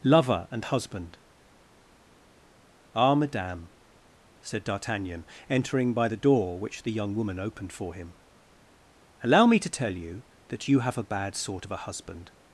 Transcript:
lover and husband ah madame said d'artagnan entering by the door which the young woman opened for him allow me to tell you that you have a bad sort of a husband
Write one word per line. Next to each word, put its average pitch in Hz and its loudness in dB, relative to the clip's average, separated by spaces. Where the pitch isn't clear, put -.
lover 127 4
and 113 -6
husband 92 -6
ah 131 6
madame 92 -2
said - -6
d'artagnan 98 -4
entering 127 2
by 117 2
the 110 -2
door 101 4
which - -8
the 120 -2
young 104 -2
woman 104 -2
opened 98 -8
for 87 -8
him 87 -14
allow 170 6
me 233 6
to - -4
tell 101 -4
you 87 -10
that - -8
you 139 6
have 123 -2
a 107 -8
bad 98 -4
sort 95 -8
of 98 -14
a - -8
husband 87 -14